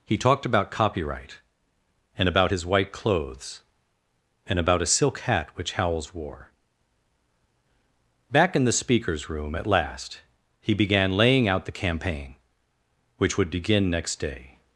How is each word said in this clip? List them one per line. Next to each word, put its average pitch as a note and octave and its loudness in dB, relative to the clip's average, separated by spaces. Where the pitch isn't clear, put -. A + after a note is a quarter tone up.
He G#2+ 0
talked C3 2
about A2 0
copyright, E2 -4
and F#2+ 2
about F2+ 4
his F2 -4
white G2 0
clothes, D2 -4
and F#2 -2
about F2 2
a E2 0
silk - 0
hat F2 -2
which - -8
Howells E2+ -2
wore. C#2+ -12
Back E3 4
in C#3 4
the A#2 4
Speaker's F2+ 0
room, D2+ -6
at - -6
last, D#2 0
he A2+ 0
began F#2+ 2
laying A#2+ 4
out F#2 0
the - -12
campaign, D#2+ -6
which F#2 0
would F#2 0
begin F#2+ 0
next E2+ -4
day. C2+ -10